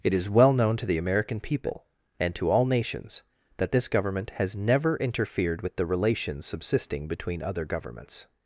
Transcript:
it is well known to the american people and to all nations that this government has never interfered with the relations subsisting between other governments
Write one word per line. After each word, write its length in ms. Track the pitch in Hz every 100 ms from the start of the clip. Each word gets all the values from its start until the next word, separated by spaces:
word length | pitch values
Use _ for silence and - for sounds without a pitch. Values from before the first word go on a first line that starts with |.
it 100 | 117
is 160 | 92 98
well 240 | 107 131
known 240 | 127 110 113
to 80 |
the 120 | 101 82
american 420 | 90 98 - 110
people 460 | - 143 62 - _ _ _ _
and 140 | 87
to 140 | - 82
all 160 | 104
nations 560 | 127 127 113 - - - _ _ _ -
that 140 | 92
this 160 | 127 -
government 440 | 107 98 95 101
has 240 | - 95
never 420 | 98 104 135 160 160
interfered 640 | 127 117 110 - 85 82
with 140 | 117
the 100 | -
relations 600 | 85 90 107 117 - 69
subsisting 640 | - 82 - 131 - 73 78
between 360 | 85 - 85
other 220 | 76 90
governments 600 | 76 85 65 58 - - - _